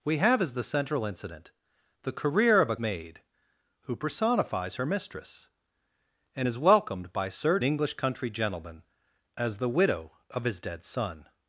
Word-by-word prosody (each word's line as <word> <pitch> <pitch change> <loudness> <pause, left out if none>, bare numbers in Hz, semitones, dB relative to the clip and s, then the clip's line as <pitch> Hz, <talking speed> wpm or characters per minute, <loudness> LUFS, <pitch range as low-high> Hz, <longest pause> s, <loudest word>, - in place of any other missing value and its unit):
We 155 +1 +1
have 230 +8 +5
as 160 -10 0
the 125 -1 -3
central 140 -3 -1
incident 100 -4 -9 0.5
the - - -3
career 210 +7 +5
of 145 - +2
a 115 - 0
maid 85 -8 -5 0.6
who 120 - -5
personifies 155 - 0
her 125 - -2
mistress, 195 +7 -5 0.9
and 130 -1 -1
is 120 -1 -1
welcomed 110 - +4
by 95 0 -2
Sir 160 - +1
English 150 +2 +1
country 130 -2 -2
gentleman, 90 -7 -5 0.5
as 120 -4 -2
the 125 +3 -1
widow 110 - +2 0.2
of 125 -2 -5
his 105 -7 -2
dead 85 0 -8
son. 95 -11 -4
125 Hz, 155 wpm, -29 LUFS, 95-150 Hz, 0.9 s, have